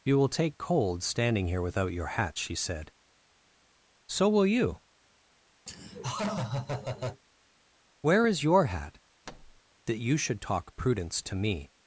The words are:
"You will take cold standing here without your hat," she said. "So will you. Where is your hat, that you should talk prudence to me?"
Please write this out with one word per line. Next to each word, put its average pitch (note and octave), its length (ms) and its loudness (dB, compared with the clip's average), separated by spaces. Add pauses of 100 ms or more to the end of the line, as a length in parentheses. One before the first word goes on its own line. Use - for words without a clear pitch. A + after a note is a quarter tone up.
"You C#3 140 4
will C#3 120 4
take D#3+ 280 0
cold F#2+ 460 0
standing A#2 440 2
here F2+ 140 0
without F2+ 320 0
your F2 240 -4
hat," F2+ 220 -2
she - 180 -6
said. D#2+ 380 -6 (1120)
"So - 220 2
will G#3 180 4
you. F#3+ 320 2 (3250)
Where G3+ 260 4
is E3+ 180 0
your E3+ 220 6
hat, D#2+ 320 -6 (880)
that A2 140 -2
you B2 180 2
should A2+ 240 -2
talk - 380 -4
prudence G2 460 -2
to - 120 -8
me?" F#2+ 380 -2 (140)